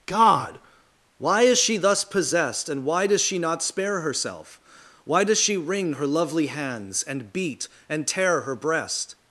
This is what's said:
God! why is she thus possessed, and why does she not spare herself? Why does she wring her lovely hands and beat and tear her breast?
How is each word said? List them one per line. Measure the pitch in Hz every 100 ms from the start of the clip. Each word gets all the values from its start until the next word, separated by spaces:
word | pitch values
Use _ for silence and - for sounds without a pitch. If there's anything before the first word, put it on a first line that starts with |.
God! | - 196 226 147 123 - - _ _ _ _ _
why | 143 202
is | 247 247
she | 208 220
thus | 190 196
possessed, | - 202 156 170 143 110 -
and | 139
why | 135 170
does | 196 196
she | - 190
not | 165 165
spare | - - 196 196
herself? | 156 123 117 87 - - _ - - -
Why | - 170
does | 202 208
she | -
wring | 196 156 196 180
her | 135 143
lovely | 156 165 160 143
hands | 143 139 117 98 95
and | - 139 107
beat | 185 175 113 - - -
and | 156 143
tear | 190 185 160
her | 123
breast? | 120 151 160 98 - - - _